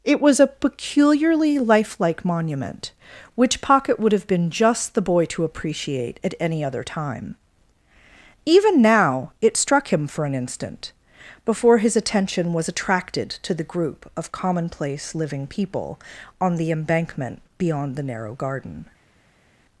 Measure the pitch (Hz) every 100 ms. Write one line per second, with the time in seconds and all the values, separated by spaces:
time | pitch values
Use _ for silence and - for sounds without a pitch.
0 | - 285 294 262 269 - 294 - - 294
1 | 294 294 320 320 311 285 226 214 214 -
2 | 175 165 180 170 160 139 110 - - _
3 | - - - - 247 - - 269 - 180
4 | 214 202 - 180 170 - 226 233 - -
5 | 185 175 160 - 160 - 160 156 - 135
6 | 120 - 190 175 165 160 143 120 120 165
7 | 147 110 101 - _ _ _ _ _ _
8 | _ _ - _ - 349 427 339 220 220
9 | 165 131 131 _ 220 - - 277 - 170
10 | 147 - 147 135 123 - 101 - - _
11 | _ _ - - - 214 240 233 220 220
12 | - 208 190 - 170 165 160 - - 185
13 | - - 107 - - 165 160 175 160 -
14 | - - - - 185 180 170 - 143 143
15 | - 160 156 143 139 - 190 127 73 -
16 | - - - _ 185 170 160 160 156 165
17 | 165 - 123 - _ _ 175 151 143 131
18 | 139 113 110 123 135 135 92 78 165 _
19 | _ _ _ _ _ _ _ _